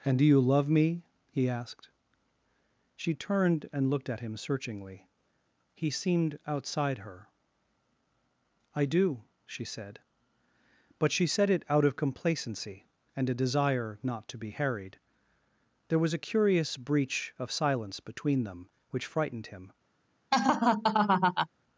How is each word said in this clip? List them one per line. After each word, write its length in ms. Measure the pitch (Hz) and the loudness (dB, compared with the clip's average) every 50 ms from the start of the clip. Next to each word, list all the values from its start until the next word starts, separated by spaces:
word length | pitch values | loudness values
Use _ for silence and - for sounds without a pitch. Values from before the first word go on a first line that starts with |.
| - | 2
"And 140 | 139 131 | 2 4
do 80 | 127 147 | 6 6
you 140 | 151 143 135 | 8 8 6
love 280 | 127 127 135 143 143 | 6 6 4 4 4
me?" 360 | 147 156 156 156 160 170 170 - _ _ _ _ _ | 4 4 4 4 4 0 -4 -8 _ _ _ _ _
he 180 | _ 139 127 | _ 0 0
asked. 420 | 127 123 120 123 - - - - _ _ _ _ _ _ _ _ _ _ _ _ _ _ _ _ _ _ _ _ _ _ | 0 0 -4 -8 -10 -16 -20 -20 _ _ _ _ _ _ _ _ _ _ _ _ _ _ _ _ _ _ _ _ _ _
She 180 | - - 175 156 | -6 -4 -4 -4
turned 560 | - - - 202 196 190 175 170 151 - - | -4 -4 -2 0 2 4 4 2 2 -2 -6
and 180 | - 143 135 131 | -4 -2 0 0
looked 200 | 143 139 - - | 0 -2 -2 -6
at 100 | 117 110 | -6 -6
him 160 | 123 113 107 | -6 -8 -8
searchingly. 720 | 110 - - 143 131 - 127 107 101 98 95 95 95 - _ _ _ _ _ _ _ _ _ _ _ _ _ _ | -8 -4 -4 -4 -4 -4 -8 -8 -8 -10 -12 -14 -16 -20 _ _ _ _ _ _ _ _ _ _ _ _ _ _
He 160 | - 165 151 | -6 -4 -4
seemed 500 | 127 - - 185 175 170 165 156 147 - _ | -4 -2 -2 0 0 2 0 -2 -4 -10 _
outside 520 | - 151 139 - - - 156 147 143 135 107 | -6 -6 -6 -6 -6 -4 -2 -2 -2 -2 -4
her. 300 | 98 107 92 92 101 _ _ _ _ _ _ _ _ _ _ _ _ _ _ _ _ _ _ _ _ _ _ _ _ _ _ _ _ _ _ | -8 -14 -16 -16 -20 _ _ _ _ _ _ _ _ _ _ _ _ _ _ _ _ _ _ _ _ _ _ _ _ _ _ _ _ _ _
"I 100 | 151 147 | -2 -2
do," 380 | 139 143 175 196 180 139 113 107 _ _ _ _ | 2 2 2 2 2 -2 -4 -12 _ _ _ _
she 200 | - - - 117 | -16 -12 -10 -10
said. 340 | - - - 101 101 104 - _ _ _ _ _ _ _ _ _ _ _ _ _ _ _ _ _ _ _ _ | -10 -10 -12 -12 -14 -16 -18 _ _ _ _ _ _ _ _ _ _ _ _ _ _ _ _ _ _ _ _
But 120 | 156 147 | 0 0
she 160 | - - 180 | 2 2 2
said 220 | 151 - - 202 196 | 2 4 2 4 4
it 160 | 196 170 - - | 2 0 0 2
out 160 | 147 151 143 | 2 4 4
of 100 | 143 127 | 4 2
complacency 920 | - 151 139 127 - - 170 165 - - 120 107 - - 107 95 95 _ _ _ _ _ _ _ | 2 -2 -2 -2 -2 -2 -2 -2 -2 -4 -8 -8 -8 -10 -12 -14 -16 _ _ _ _ _ _ _
and 140 | 135 131 123 | -2 -2 -2
a 60 | 127 | 0
desire 640 | 120 131 127 123 147 143 143 135 123 117 107 104 101 - | 0 -2 0 2 2 2 2 0 -2 -4 -6 -8 -6 -6
not 240 | 127 120 110 107 - | -4 -4 -6 -8 -12
to 80 | - | -12
be 140 | 117 113 107 | -10 -10 -10
harried. 460 | 104 - 147 135 120 104 95 98 - _ _ _ _ _ _ _ _ _ _ _ _ _ _ _ _ _ _ | -4 -2 -2 -2 -2 -4 -8 -12 -16 _ _ _ _ _ _ _ _ _ _ _ _ _ _ _ _ _ _
There 120 | _ 160 160 | _ 0 2
was 140 | 165 160 165 | 2 2 0
a 140 | 156 - | -4 -6
curious 500 | - - 220 214 202 190 170 156 - - | -2 0 2 4 4 4 2 2 0 -6
breach 580 | 135 123 139 147 147 135 131 - - - - _ - | -10 -2 0 2 2 2 0 -2 -6 -6 -8 _ -10
of 120 | 131 - | -8 -6
silence 480 | - - 156 143 135 123 110 98 95 - | -4 0 0 0 0 0 -4 -8 -10 -12
between 440 | _ - - - - 147 143 131 117 | _ -12 -14 -4 -2 0 0 0 0
them, 260 | 101 90 90 90 _ _ _ _ _ | -4 -8 -12 -16 _ _ _ _ _
which 160 | - 127 - | -8 -8 -8
frightened 400 | - - 160 156 143 123 113 107 | -4 -2 -2 -2 -2 -6 -10 -12
him. 260 | - 107 95 92 95 _ _ _ _ _ _ _ _ _ _ _ _ - 262 254 262 294 - 240 240 220 214 - 220 208 214 208 202 190 185 190 180 180 - 165 - _ _ _ _ _ | -12 -14 -16 -16 -20 _ _ _ _ _ _ _ _ _ _ _ _ 2 2 4 2 2 4 2 2 2 2 0 0 2 2 2 4 4 4 4 2 2 0 -4 -4 _ _ _ _ _